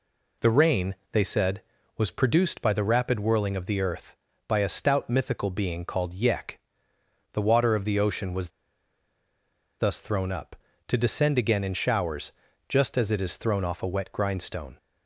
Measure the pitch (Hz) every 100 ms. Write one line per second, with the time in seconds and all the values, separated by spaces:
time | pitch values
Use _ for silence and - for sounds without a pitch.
0 | _ _ _ _ 117 117 165 110 92 -
1 | _ 110 101 - 95 101 _ _ _ -
2 | 107 - 127 151 185 - 113 107 101 117
3 | 123 110 104 110 101 98 90 98 95 85
4 | - _ _ _ - 107 98 - 143 143
5 | - 123 - 113 101 92 95 85 87 95
6 | 90 90 120 90 - - _ _ _ _
7 | _ _ _ - 104 117 117 107 101 101
8 | 104 - 95 90 90 _ _ _ _ _
9 | _ _ _ _ _ _ _ _ 107 -
10 | - 104 92 90 - - _ _ - 120
11 | 113 - 147 131 107 104 98 92 - 110
12 | 87 76 - _ _ _ _ 135 139 -
13 | 104 104 92 - 113 101 90 87 95 95
14 | 95 - 101 95 - 87 71 67 _ _